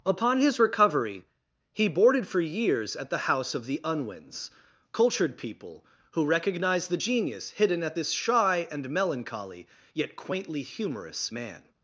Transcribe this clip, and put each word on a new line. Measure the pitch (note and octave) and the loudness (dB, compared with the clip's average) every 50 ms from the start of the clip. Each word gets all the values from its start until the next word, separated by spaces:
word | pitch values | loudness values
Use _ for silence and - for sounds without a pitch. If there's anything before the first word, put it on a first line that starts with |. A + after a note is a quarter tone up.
| _ | _
Upon | F#3 F#3 - A3 A#3+ B3+ C4 | 0 2 2 2 2 4 4
his | C#4 D4 B3+ - | 4 4 6 4
recovery | A#3 A3 A3 - G#3 G3 D3 C#3 A#2+ G#2+ G2 F#2 - _ _ _ _ _ _ _ _ _ _ | 4 2 6 4 4 4 4 0 0 -2 -6 -10 -14 _ _ _ _ _ _ _ _ _ _
he | - G#3+ | 0 0
boarded | G3 C#3 F3 G#3 B3+ B3+ C#4 G3 | 2 6 8 8 8 8 6 0
for | - - F3+ | 0 0 0
years | E3 D#3 D#3 G#3+ A#3 G3 C#3 A#2 G#2+ G#2 - | 0 0 -2 0 2 2 2 2 0 -4 -6
at | - C#3 - | -8 -6 -4
the | F3 D3+ - - | -4 -2 0 0
house | D3 C3+ B2+ - - | 0 0 0 -2 -6
of | C3+ A#2 | -6 -4
the | B2+ C#3 D#3 - | -4 -6 -4 -2
Unwins, | D#3+ D#3+ D3+ C3 G#2+ F#2 E2 D2+ C2+ - - - - - - _ _ _ _ _ _ | -2 -2 -2 -4 -6 -8 -12 -14 -16 -14 -14 -14 -14 -16 -20 _ _ _ _ _ _
cultured | - - A#3 B3 - - F#3 C#3+ B2 | 0 2 2 2 4 2 0 -2 -2
people | - - A#2 G#2 _ - F2+ D#2+ D#2 _ _ _ _ _ _ | -6 -10 -10 -10 _ -14 -14 -14 -16 _ _ _ _ _ _
who | - E3 D3+ | -2 0 2
recognized | D3 D#3+ E3+ E3 G3+ F#3 F3 F#3 F#3 F#3 F3+ F#3 - | 2 2 2 2 -2 -2 0 0 0 0 0 0 -2
the | F3 | -4
genius | D#3 - A3 B3+ A#3+ G3+ C#3 G#2+ F#2+ - - | -4 -2 0 0 0 0 -2 -4 -8 -12 -12
hidden | - - G#3+ F#3+ F3 E3+ E3 | 0 0 2 2 2 0 -2
at | D#3 - | -4 -2
this | E3+ D3+ - | -4 -4 -4
shy | - - - A3+ B3 A#3+ G#3 F#3+ F3+ F3 E3+ - | -4 -2 0 2 2 4 4 4 2 0 -2 -4
and | D3+ D3 C3 B2+ | -6 -6 -6 -2
melancholy | D3 F3+ G3 F3+ D3 B2+ A#2 - A#2+ G#2+ G2+ F#2+ F2+ F2 F2+ _ - - _ _ _ | 0 0 0 0 0 -4 -4 -6 -8 -8 -8 -8 -12 -14 -16 _ -20 -20 _ _ _
yet | D3+ C#3+ - - | -6 -6 -4 -8
quaintly | - - - F#3 F#3+ - E3 D#3 D3 | -14 -8 -6 -6 -6 -4 -4 -6 -6
humorous | B2 - - - A3 F3+ B2+ G#2 F2 D#2+ D2+ - - - | -6 -8 -6 -4 -4 -4 -4 -6 -8 -8 -8 -8 -8 -6
man. | A2 A#2+ A#2+ G#2+ E2+ C#2+ - _ _ _ | -6 -8 -10 -10 -12 -16 -20 _ _ _